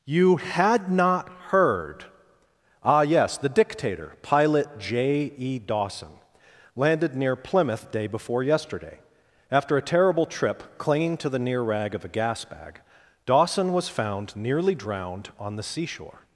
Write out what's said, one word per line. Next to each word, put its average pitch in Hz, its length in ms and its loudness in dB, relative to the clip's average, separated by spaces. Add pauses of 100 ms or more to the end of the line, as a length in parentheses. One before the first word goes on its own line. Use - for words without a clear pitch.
"You 175 320 6
had 196 540 2
not 180 380 2 (200)
heard? 98 560 0 (800)
Ah, 147 180 6
yes, 147 360 2
the 139 120 -2
Dictator, 110 720 -2
pilot 147 580 2
J. 127 580 -2
E. 131 220 -6
Dawson, 101 500 -4 (680)
landed 156 400 0
near 131 200 0
Plymouth 131 560 0
day 107 160 -4
before 117 340 -4
yesterday. 127 580 -4 (520)
After 143 260 2
a 135 40 2
terrible 170 440 2
trip, - 520 -4
clinging 160 400 0
to 156 120 -6
the 131 100 -2
near 123 220 -2
rag 107 320 -2
of 101 100 -8
a 95 60 -14
gas 113 360 -4
bag, 78 360 -18 (440)
Dawson 175 480 2
was 180 160 -2
found 104 460 -4
nearly 143 380 -2
drowned 98 640 -8
on 104 180 -8
the 107 80 -8
seashore." - 600 -10 (100)